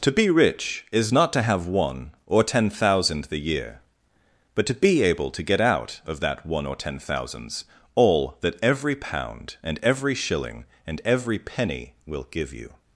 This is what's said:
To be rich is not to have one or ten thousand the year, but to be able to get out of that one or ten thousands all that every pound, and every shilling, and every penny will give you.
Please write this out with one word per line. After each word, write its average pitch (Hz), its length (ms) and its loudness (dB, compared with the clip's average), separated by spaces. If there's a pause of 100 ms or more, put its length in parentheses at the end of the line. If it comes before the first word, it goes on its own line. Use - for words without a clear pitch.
To 135 100 4
be 208 200 4
rich - 600 2
is 113 220 2
not 160 200 4
to 127 100 2
have 95 240 0
one 73 440 -2 (140)
or 110 180 4
ten 110 280 2
thousand 92 540 2
the 78 140 -6
year, 69 420 -4 (720)
but 110 100 0
to - 80 -2
be 165 300 4
able 78 260 2
to - 140 -8
get 98 180 2
out 92 460 0
of 78 140 -8
that 71 220 -4
one 80 220 -4
or 67 100 -6
ten 69 220 -8
thousands 62 680 -8 (280)
all 80 480 4
that 85 220 -2
every 139 320 0
pound, 60 680 -8
and 78 220 -6
every 135 320 2
shilling, 60 500 -4 (220)
and 78 180 -6
every 117 320 0
penny 80 560 -6 (140)
will 73 240 -8
give 71 220 -6
you. 57 200 -14 (220)